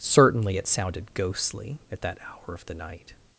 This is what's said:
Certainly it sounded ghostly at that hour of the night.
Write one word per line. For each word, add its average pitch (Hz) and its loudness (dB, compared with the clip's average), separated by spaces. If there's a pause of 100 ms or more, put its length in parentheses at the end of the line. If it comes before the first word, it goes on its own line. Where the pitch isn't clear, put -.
Certainly 113 6
it 90 -4
sounded 92 -4
ghostly 101 -4 (140)
at 98 -8
that - -6
hour - -14
of 85 -14
the 87 -10
night. 80 -14 (220)